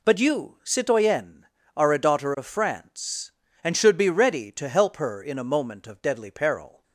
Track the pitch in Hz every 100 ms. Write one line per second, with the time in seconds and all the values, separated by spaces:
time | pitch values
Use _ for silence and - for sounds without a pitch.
0 | - 196 269 269 143 _ - - 254 226
1 | 214 160 90 80 _ _ _ - 151 147
2 | 151 147 143 139 131 - 208 98 - -
3 | - - - _ _ _ 165 175 220 175
4 | 196 170 254 151 104 - 139 156 202 -
5 | 139 101 139 135 123 147 123 104 113 101
6 | 147 117 104 - 151 107 73 _ _